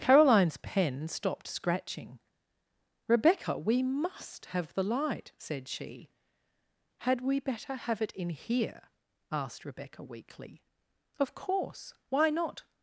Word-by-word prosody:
Caroline's 245 - +8
pen 155 -5 -1
stopped - - -3
scratching." - - -3 0.9
Rebecca, 305 - +4
we 240 +4 +2
must 280 +8 -4
have 180 -4 -3
the 190 - +1
light," 255 +9 -1
said 135 -4 -7
she." - - -8 0.9
Had 255 0 +2
we 270 +2 +1
better 265 -1 -4
have 230 -3 -3
it 220 - -1
in 180 -2 -4
here?" 230 - -2 0.5
asked - - -4
Rebecca - - -11
weakly." - - -14 0.6
Of 280 -2 0
course! 380 +1 -3 0.2
Why 305 +4 +5
not 330 +2 -2
245 Hz, 120 wpm, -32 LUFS, 190-275 Hz, 0.9 s, Caroline's